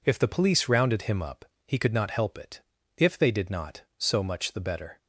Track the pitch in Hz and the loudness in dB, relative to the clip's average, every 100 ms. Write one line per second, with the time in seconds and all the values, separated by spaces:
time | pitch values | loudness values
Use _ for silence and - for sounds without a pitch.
0 | - 120 117 - 190 175 - 120 127 110 | 0 2 0 2 2 2 4 2 4 0
1 | - 101 76 - - _ _ 131 123 113 | 0 -2 -4 -10 -18 _ _ 0 0 0
2 | 104 - 107 - - - _ _ _ - | -2 -2 -4 -6 -16 -18 _ _ _ 0
3 | 175 - 135 104 90 92 78 - _ _ | 0 4 2 2 -4 -6 -8 -14 _ _
4 | - 110 95 87 - - 92 82 - - | -2 0 -2 -4 -6 -6 -6 -6 -8 -16